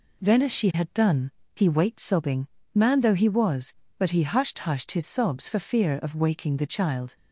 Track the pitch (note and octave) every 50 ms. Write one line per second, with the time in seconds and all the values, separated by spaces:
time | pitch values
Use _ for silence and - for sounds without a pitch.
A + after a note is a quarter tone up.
0 | _ _ _ _ F#3 G3 A3 B3+ C#4 C4 - - - G3 - E3 F3 - _ -
1 | A3+ G3+ D#3 C3 B2+ C#3 _ _ - _ _ - G3+ F3 D3+ D3+ F3 A3+ - -
2 | - - G3 E3 D3+ C#3+ C3+ C3 C3+ _ - - - _ _ G#3 G#3+ A#3+ C#4 C#4
3 | A#3+ A3+ G3+ E3+ G#3 A3 F#3+ A#3 A3+ F#3 C#3+ B2+ B2+ - - - - - _ _
4 | F#3+ E3+ F3 E3+ D#3 C#3 E3+ B3 C#4 - - - - E3 D3 C3 - - - F3
5 | D3+ - - - A#3+ F3 C3 B2+ - - - G3+ - - - A#3 G#3 D#3+ C#3 -
6 | - D3+ D#3 D3+ D#3+ D#3+ D#3+ - - D3+ C#3 C3+ D3 - - - F#3+ D#3+ C3+ B2+
7 | B2 B2+ - _ _ _